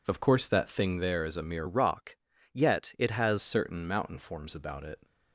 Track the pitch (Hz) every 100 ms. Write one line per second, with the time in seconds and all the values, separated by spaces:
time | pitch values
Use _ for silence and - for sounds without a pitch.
0 | - 98 - 127 - 101 - - 98 90
1 | 90 87 80 82 82 85 80 101 113 -
2 | - - _ _ _ 123 147 95 - -
3 | 120 107 113 104 - 113 - 87 85 101
4 | - - - 82 73 80 73 71 73 -
5 | _ _ _